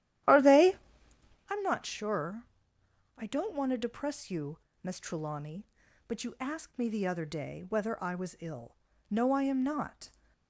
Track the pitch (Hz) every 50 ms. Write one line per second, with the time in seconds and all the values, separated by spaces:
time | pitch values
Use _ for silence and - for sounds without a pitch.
0 | _ _ _ _ _ - 269 285 262 277 277 285 349 370 381 - - - - -
1 | - - - _ - - - _ _ - 403 427 392 359 247 - - - - -
2 | 214 208 214 170 147 170 202 233 240 _ _ _ _ _ _ _ _ _ _ _
3 | _ _ _ - 226 202 - 277 370 440 359 285 269 262 262 226 240 233 - -
4 | - 294 277 - - - 185 160 147 143 160 - _ _ _ _ - 185 180 -
5 | - - 180 156 156 151 151 147 147 151 156 196 214 _ _ _ _ _ _ _
6 | _ - 233 - - 240 - _ 254 269 311 320 - - _ - 240 233 208 214
7 | 196 185 180 170 160 151 170 156 131 135 147 156 180 185 214 214 196 226 226 -
8 | 185 180 180 180 185 175 - - 170 165 151 120 117 - _ _ _ _ _ _
9 | _ _ 208 220 240 262 269 277 277 269 269 262 254 277 302 285 - - - _
10 | - - - _ _ _ _ _ _